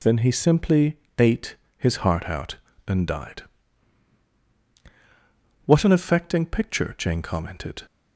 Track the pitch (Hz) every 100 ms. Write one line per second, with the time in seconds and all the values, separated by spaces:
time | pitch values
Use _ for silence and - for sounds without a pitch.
0 | 113 117 123 - 170 165 - 151 151 -
1 | _ - 117 117 - - _ _ 127 -
2 | 95 85 - 78 71 - _ _ - 95
3 | 82 76 - - - _ _ _ _ _
4 | _ _ _ _ _ _ _ _ - _
5 | _ _ _ _ _ _ - 147 202 180
6 | - 170 - 170 165 - - - 80 -
7 | 87 82 - 82 85 90 - - - _
8 | _